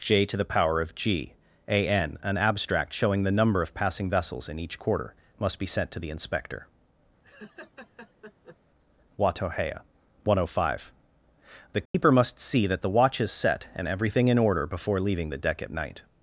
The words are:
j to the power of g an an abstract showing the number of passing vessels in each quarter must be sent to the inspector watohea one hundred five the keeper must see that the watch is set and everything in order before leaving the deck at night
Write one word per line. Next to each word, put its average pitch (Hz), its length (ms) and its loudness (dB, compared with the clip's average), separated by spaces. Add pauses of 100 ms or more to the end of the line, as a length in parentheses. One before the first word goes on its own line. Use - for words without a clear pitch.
j 101 240 4
to 101 100 -4
the 98 100 0
power 82 360 2
of 80 140 -6
g 90 380 -4 (340)
an 92 560 0
an 98 140 -2
abstract 95 540 0
showing 98 320 0
the 98 80 0
number 101 300 2
of 80 140 -6
passing 98 340 -2
vessels 85 400 -2
in 78 100 -8
each 85 200 -10
quarter 80 340 -2 (260)
must 98 200 -2
be 98 60 -4
sent 92 240 -2
to - 100 -8
the 82 100 -8
inspector - 580 -8 (2500)
watohea 90 600 0 (420)
one 104 140 4
hundred 87 100 2
five 78 460 -2 (800)
the 107 80 0
keeper - 320 2
must 123 260 4
see 113 280 2
that 92 140 0
the 101 80 -2
watch 120 300 4
is 107 140 0
set - 420 0
and 82 140 -4
everything 110 400 2
in 120 100 6
order 92 280 4
before 92 340 -2
leaving 87 300 -2
the 71 60 -6
deck 78 240 -2
at 50 100 -10
night 76 320 -8 (200)